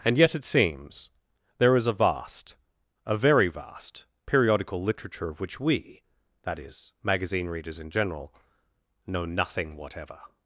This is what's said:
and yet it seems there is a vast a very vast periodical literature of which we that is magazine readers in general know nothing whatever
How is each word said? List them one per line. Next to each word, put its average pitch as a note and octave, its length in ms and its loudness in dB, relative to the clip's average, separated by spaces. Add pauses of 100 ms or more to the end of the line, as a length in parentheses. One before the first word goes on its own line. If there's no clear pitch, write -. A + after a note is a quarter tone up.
and A#2+ 140 2
yet D#3+ 180 6
it C#3+ 100 -6
seems D#2 680 -2 (480)
there B2 160 8
is A#2 100 2
a A#2 80 2
vast F2 600 0 (500)
a A2 100 0
very A#2 340 4
vast - 560 -14 (200)
periodical G#2+ 560 2
literature F#2+ 480 -4
of D#2+ 100 -12
which F#2 200 -8
we C3 420 -2 (420)
that E2+ 140 -4
is - 360 -16 (100)
magazine F#2 440 0
readers E2 320 -8
in D#2+ 120 -12
general E2+ 420 -2 (720)
know F2+ 200 -2
nothing E2+ 500 -4
whatever D2 440 -14 (260)